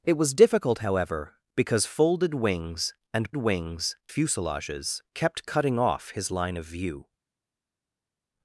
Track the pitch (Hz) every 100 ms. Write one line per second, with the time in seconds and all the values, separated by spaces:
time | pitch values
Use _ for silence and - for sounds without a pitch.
0 | - 156 151 135 226 214 135 110 104 95
1 | 87 80 71 _ _ - 120 110 - -
2 | 160 175 175 147 110 87 82 85 - -
3 | _ 113 110 147 113 92 82 82 - -
4 | - - 156 - 82 73 - 71 - -
5 | _ - 165 - - 151 143 120 120 -
6 | - - 92 92 90 87 80 85 92 71
7 | - _ _ _ _ _ _ _ _ _
8 | _ _ _ _